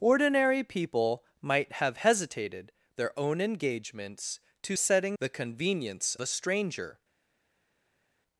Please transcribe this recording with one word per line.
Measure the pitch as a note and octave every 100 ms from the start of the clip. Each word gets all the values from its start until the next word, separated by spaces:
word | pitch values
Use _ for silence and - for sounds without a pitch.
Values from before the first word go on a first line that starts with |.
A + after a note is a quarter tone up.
Ordinary | A3 C4 C#4+ C#4 C4 C4
people | B3 F#3+ E3 A#2+ A2+ B2 _ _
might | C#3+ C#3 -
have | - C3+ A#2+
hesitated | G#3+ A3 D#3 - G#2 F#2 G2 _ _ -
their | A#2+ -
own | C#3+ E3
engagements | G#3 G#3 C#3+ A#2 G#2+ A2 G2+ G2+ - - _ _
to | - F#3+
setting | - F#3+ G3 G3+
the | C3
convenience | - A#2+ A#2 F3 F#3+ A#2 F#2+ - -
a | B2
stranger. | - F3+ G3 G3 A#2 E2+ - _ _ _ _ _ _ _ _ _ _ _ _ _